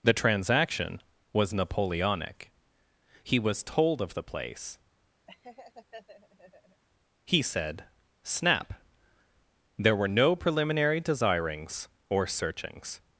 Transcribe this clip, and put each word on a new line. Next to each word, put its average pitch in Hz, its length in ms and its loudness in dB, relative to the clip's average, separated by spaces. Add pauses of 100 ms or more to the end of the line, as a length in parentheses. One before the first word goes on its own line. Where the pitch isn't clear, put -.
The 117 100 6
transaction 104 840 0 (320)
was 107 220 2
Napoleonic; 90 960 0 (720)
he 123 160 2
was 104 240 0
told 160 360 2
of 92 140 -4
the 87 80 -6
place; - 560 -10 (2500)
he 170 160 4
said 78 420 -4 (400)
"snap"; - 560 0 (960)
there 110 160 4
were 101 140 0
no 127 280 4
preliminary 156 680 0
desirings 85 880 -2 (180)
or 98 180 2
searchings. - 760 -8 (180)